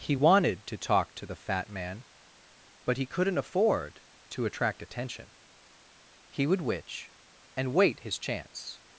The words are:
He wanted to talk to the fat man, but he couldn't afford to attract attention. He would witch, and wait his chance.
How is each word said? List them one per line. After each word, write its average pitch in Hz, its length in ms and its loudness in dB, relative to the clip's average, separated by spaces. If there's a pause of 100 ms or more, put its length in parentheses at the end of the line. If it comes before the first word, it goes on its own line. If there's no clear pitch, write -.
He 143 140 0
wanted 139 540 4
to 107 100 -6
talk - 380 2
to - 100 -10
the 90 100 -8
fat 92 320 -4
man, 98 380 -10 (800)
but 123 100 2
he 131 100 -2
couldn't 180 300 -2
afford 113 640 0 (300)
to 120 160 -4
attract 107 360 -2
attention. - 480 -10 (1000)
He 139 160 -2
would 175 160 2
witch, - 500 -4 (420)
and 131 200 -2
wait 165 260 4
his - 180 -8
chance. - 600 -8 (200)